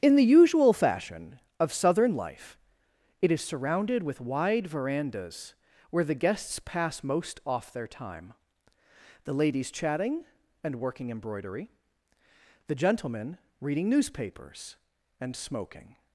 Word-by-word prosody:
In 280 0 +8
the 275 -3 +8
usual 310 -2 +9
fashion 85 - -2 0.2
of 165 -2 +2
Southern 215 +6 +4
life, - - -10 0.6
it 185 - +4
is 165 - +2
surrounded 170 - -2
with 145 -5 -6
wide 155 - 0
verandas, 135 - -5 0.4
where 175 +1 +2
the 155 -1 -2
guests 195 +6 -1
pass 170 -3 -4
most 140 +5 -4
off 125 -2 -4
their 120 -2 -8
time, 90 -5 -14 0.9
the 145 - -5
ladies 140 -3 0
chatting, 200 - -3 0.4
and 150 -6 -5
working 130 0 -6
embroidery; 105 -4 -9 1.0
the 150 - -3
gentlemen 155 - -1 0.2
reading 145 +8 -2
newspapers, 280 +2 -2 0.4
and 125 0 -8
smoking. - - -10
150 Hz, 125 wpm, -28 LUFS, 125-195 Hz, 1.0 s, usual